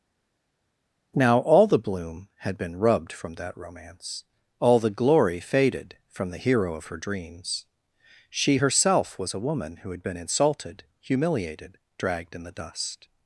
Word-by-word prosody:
Now 120 -3 +6
all 155 - +7
the - - +4
bloom 90 -3 -8
had 95 -1 -7
been 85 -2 -7
rubbed 105 -4 +1
from 80 - -12
that 90 +2 -11
romance, 85 0 -12 0.3
all 120 -1 +6
the 115 0 0
glory 120 - +3
faded 135 +7 0
from 95 -2 -7
the 85 -2 -12
hero 115 -10 +1
of 80 +1 -12
her 85 - -10
dreams; 90 -1 -7 0.6
she 140 - +2
herself 140 - +3
was 95 -1 -4
a 100 +6 -6
woman 135 - -5
who 95 - -10
had 90 0 -11
been 95 -1 -6
insulted, 145 - -1 0.2
humiliated, 130 - -3 0.2
dragged 85 -2 -5
in 85 -1 -13
the 85 +1 -16
dust. - - -8
95 Hz, 155 wpm, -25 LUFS, 85-130 Hz, 0.6 s, all